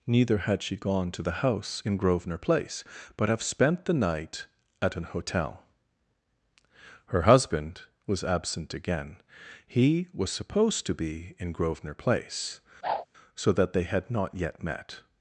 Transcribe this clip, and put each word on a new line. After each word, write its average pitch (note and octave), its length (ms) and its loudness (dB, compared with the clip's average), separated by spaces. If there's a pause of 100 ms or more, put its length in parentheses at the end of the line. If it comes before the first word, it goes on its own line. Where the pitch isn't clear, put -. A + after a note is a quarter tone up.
Neither A#2+ 320 4
had G2 240 0
she - 120 -4
gone F#2 360 0
to - 120 -8
the E2+ 200 -2
house - 420 -2
in G2+ 120 2
Grosvenor F2+ 400 2
Place - 460 -2 (340)
but G#2+ 120 2
have A2+ 140 0
spent E3 420 2
the F#3 80 2
night E2+ 540 -2 (340)
at G2 140 0
an F2 80 -6
hotel. E2 600 -4 (1400)
Her F2 160 2
husband F2 600 4 (240)
was F#2 180 -2
absent E2 500 -2
again; D2+ 460 -6 (460)
he D#3 480 2
was F#2 160 -2
supposed - 560 0
to F2 80 0
be E2 440 -6
in F2 140 -6
Grosvenor D#2+ 420 -4
Place, - 680 -4 (760)
so - 160 2
that F2+ 220 2
they F2+ 100 2
had F2+ 260 -4
not G#2+ 240 -2
yet E2+ 300 -6
met. - 380 -8 (180)